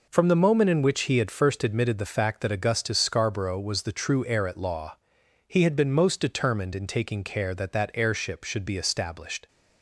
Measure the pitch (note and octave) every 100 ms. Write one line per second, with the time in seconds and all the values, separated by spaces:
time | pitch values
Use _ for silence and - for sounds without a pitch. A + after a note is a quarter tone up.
0 | _ - F3 E3+ F#3+ A3+ G3+ D#3+ C3+ -
1 | - B2+ G#2 - C#3+ - A#2 G#2+ A#2+ G#2
2 | G2+ - G#2+ - A2 G2+ A2+ A2+ - A2
3 | - A#2 A2 G2+ F#2 F#2 G2+ G2+ - -
4 | - C3+ A#2+ A2+ F#2 F2 F#2 D#2+ D#2 -
5 | _ _ _ _ _ F#3 E3+ D3 C#3 C#3
6 | F#3 - C#3 - C3 A2 F#2 F#2+ G2 A#2+
7 | A2 G#2+ F#2 G#2+ F#2+ F#2 F#2+ G#2+ G#2 -
8 | A2+ G#2 - E2 - A2 F#2+ F#2+ - -
9 | F2 E2+ D#2 - _ _ _ _